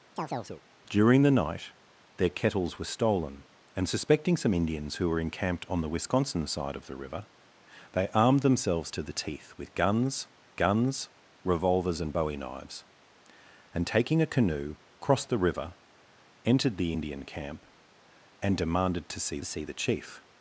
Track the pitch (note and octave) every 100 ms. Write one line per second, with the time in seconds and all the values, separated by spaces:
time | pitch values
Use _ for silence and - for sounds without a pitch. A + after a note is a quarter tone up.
0 | _ - D#3 C3 G#2+ E2+ _ _ - G2+
1 | A2 C3 C#3+ C3 D#2 F2+ - - _ _
2 | _ - F2+ - A2 G2 F2 - E2 -
3 | A2+ G2 D2+ C#2+ - _ _ - F#2 G#2+
4 | - D3+ F3+ F3 A#2+ F2 D#2+ D#2 D2+ -
5 | F2+ E2 E2 - F#2 F2 - F2+ D#2+ E2
6 | - C3 - F2 D2+ - C#2+ C#2+ - C2+
7 | C2+ D#2 G#2+ _ _ _ - - - -
8 | F#2 G#2+ A#2+ C#3 C3+ B2 G#2 E2+ D2+ -
9 | D2 - - D2 - - C#2 - F2+ A2
10 | C3 - - _ _ - F2 G#2+ B2+ C3+
11 | - _ _ _ F#2 E2+ F#2 F#2 F2+ E2
12 | D#2 E2+ D#2 D2 C2 C2+ - - - _
13 | _ _ - - - - - E2+ F2 A2
14 | A#2 D#3+ D3+ - G2+ D2 D2 - _ _
15 | - C3 - A#2 F2 D2+ D2+ - _ _
16 | _ _ _ _ A2 C3 C#3 F#2 F2 D#2+
17 | D2+ C#2+ C#2+ - C#2+ D2+ - _ _ _
18 | _ - - _ G2+ F2+ E2 F2 F#2 F2
19 | D2+ - - D2 - D#2 D2+ C#2 - A2
20 | - - _ _